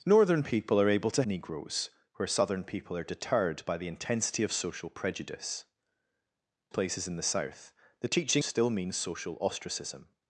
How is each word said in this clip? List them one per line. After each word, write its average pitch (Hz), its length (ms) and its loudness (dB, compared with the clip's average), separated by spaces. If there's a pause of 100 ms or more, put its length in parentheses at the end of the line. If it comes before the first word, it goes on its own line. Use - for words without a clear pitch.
Northern 180 360 8
people 110 400 4
are 101 80 8
able 104 220 4
to - 140 2
Negroes 85 640 -4 (280)
where 98 100 -2
Southern 98 360 2
people 92 320 -8
are 85 80 -2
deterred 87 640 -2
by 85 140 -4
the 87 100 -6
intensity 113 540 -2
of 101 100 -2
social - 380 -6
prejudice: - 760 -8 (1080)
places 92 340 -2
in 87 80 -6
the 82 60 -6
South - 520 -4 (260)
the 117 80 -4
teaching 147 360 2
still 117 280 2
means 90 240 -2
social 85 440 -6
ostracism. - 680 -6 (220)